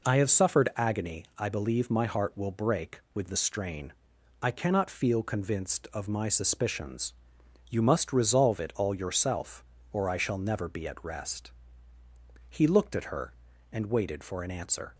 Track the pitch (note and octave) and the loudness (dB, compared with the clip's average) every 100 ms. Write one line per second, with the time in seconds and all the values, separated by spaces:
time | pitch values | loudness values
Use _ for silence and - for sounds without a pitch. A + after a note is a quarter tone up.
0 | C3 C3+ C#3 - F#3 D3 B2+ - A#2 G2+ | 4 4 4 4 6 6 4 2 0 0
1 | F2 D#2+ - - G#2 G#2 G#2 A#2 A#2+ A2+ | -4 -8 -12 -6 -4 -2 0 0 2 0
2 | A#2 A2 G2+ - G2 F#2 G#2+ G2 D#2+ - | 2 0 -2 -2 -6 -2 0 0 -4 -14
3 | _ G#2 F2 F#2+ - - F#2 D#2 C#2 - | _ -8 -4 -2 -2 -4 -6 -6 -10 -16
4 | _ _ _ _ B2 - F3 F#3+ F#3 - | _ _ _ _ -4 0 2 2 0 0
5 | B2+ A#2 - G#2 F#2+ G2+ F#2 - - G#2+ | 2 2 0 -4 -2 -2 -2 -8 -6 -8
6 | G2+ G#2 G#2+ - G2 - A#2+ - C#2 B1+ | -4 -2 0 0 -2 0 -2 -2 -10 -10
7 | - - - - - - - A#2 A2+ E3 | -10 -12 -20 -20 -20 -20 -4 2 4 4
8 | - C3 G#2+ B2+ C3 F#2+ D#2+ - G2+ F#2+ | 4 2 4 6 4 2 -6 -2 -2 -2
9 | F#2 - C3+ F#2+ - - - - - G#2 | -2 0 0 -2 -6 -14 -20 -20 -6 -2
10 | F#2+ F2+ - F#2+ G2 A2 E2+ F2 D#2 - | -2 -2 -2 -2 -2 -2 -4 -6 -8 -8
11 | E2 D#2 C#2+ - - - - - - - | -8 -8 -8 -10 -12 -20 -20 -20 -20 -20
12 | - - - - - - D3+ G3 - F#2 | -20 -20 -20 -20 -18 2 6 6 2 -6
13 | - D2 B1 - - - - A2+ G#2 A#2 | -4 -8 -8 -14 -20 -20 -10 -6 0 0
14 | F#2+ D2+ - F#2 F2+ F2+ E2+ - - | 0 -6 -8 -8 -6 -8 -6 -6 -6